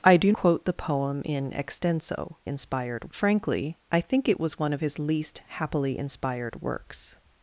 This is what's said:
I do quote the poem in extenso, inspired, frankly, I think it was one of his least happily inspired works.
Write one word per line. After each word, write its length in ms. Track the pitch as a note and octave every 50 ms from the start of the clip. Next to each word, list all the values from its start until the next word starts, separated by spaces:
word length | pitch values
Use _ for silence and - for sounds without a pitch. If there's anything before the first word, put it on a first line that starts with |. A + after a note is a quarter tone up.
| -
I 140 | F#3 F#3
do 140 | E3 F#3 G3
quote 340 | G#3+ - - F3 E3+ - _
the 60 | F#3
poem 500 | F3 - - - D3 C#3 C#3 C#3 C#3 C#3+ -
in 280 | - D3 C#3 C#3 C3+
extenso, 840 | - - C#3 - - - - F3 E3 D#3+ - - - - - - D3+ _ _
inspired, 640 | - C#3+ C#3 - - C3+ C3 B2 A#2+ A#2+ A#2 - D3
frankly, 640 | - - - G3+ G#3 G#3 - D#3 A#2 F2+ C3+ D3+ E3 _ _ _
I 80 | - E3+
think 280 | E3+ _ - C4+ - -
it 120 | G3 -
was 180 | D#3+ D#3 - -
one 140 | D#3 D3
of 80 | D3 C#3+
his 180 | D#3+ D3 - -
least 440 | D3 D3+ D#3+ D#3 D#3 - - - - -
happily 500 | - - D#3 D3 - D3 C#3 C#3 C3 -
inspired 640 | C3+ C#3+ - - - C3 B2+ B2 A#2+ A#2 - -
works. 560 | - B2 B2 - - _ - - - - - _ _ _ _ _